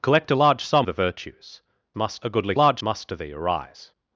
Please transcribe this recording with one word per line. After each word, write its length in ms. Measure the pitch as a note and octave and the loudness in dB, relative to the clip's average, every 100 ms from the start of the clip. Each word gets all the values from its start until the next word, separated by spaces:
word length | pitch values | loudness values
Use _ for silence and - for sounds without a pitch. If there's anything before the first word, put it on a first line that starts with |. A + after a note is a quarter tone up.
Collect 300 | - D#3 D#3 | 4 2 2
a 40 | |
large 300 | C3+ D3 C3 | 2 4 2
sum 220 | - D3+ A2+ | 2 2 2
the 80 | |
virtues; 640 | F2 F2+ - - - - - _ _ _ | 0 -2 -2 -16 -18 -20 -20 _ _ _
must 280 | G#2 A2 - | -6 -6 -4
A 60 | A#2+ | -4
goodly 280 | G#2+ G2+ | -2 0
large 300 | A2 D3 B2+ | 4 4 2
must 280 | G#2+ G#2+ - | -4 -4 -8
to 80 | E2+ | -10
thee 160 | D2+ | -10
arise. 580 | D2 E2+ E2 B1+ - - _ _ | -4 -2 -2 -6 -20 -20 _ _